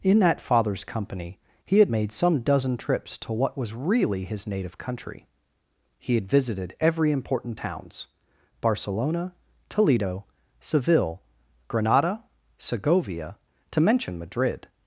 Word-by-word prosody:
In 195 +3 +6
that 175 -5 +4
father's 110 -6 +2
company 95 -4 -7 0.2
he 200 - +3
had 210 - +7
made 110 -2 -1
some 170 +3 +3
dozen 130 -1 +2
trips - - -2
to 110 - -6
what 135 +5 -1
was 115 -4 -4
really 125 - +1
his 105 +2 -7
native 95 -2 -6
country, 125 -1 -9 0.7
he 120 - -1
had 100 -4 -1
visited 105 -8 +1
every 160 -1 +3
important 120 -4 -3
towns - - -8 0.5
Barcelona, 125 - -1 0.4
Toledo, 105 - +2 0.3
Seville, 145 - +2 0.5
Granada, 170 - +2 0.3
Segovia, 110 - -1 0.3
to - - +1
mention 205 - +3
Madrid. 85 -1 -3
120 Hz, 125 wpm, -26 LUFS, 100-160 Hz, 0.7 s, had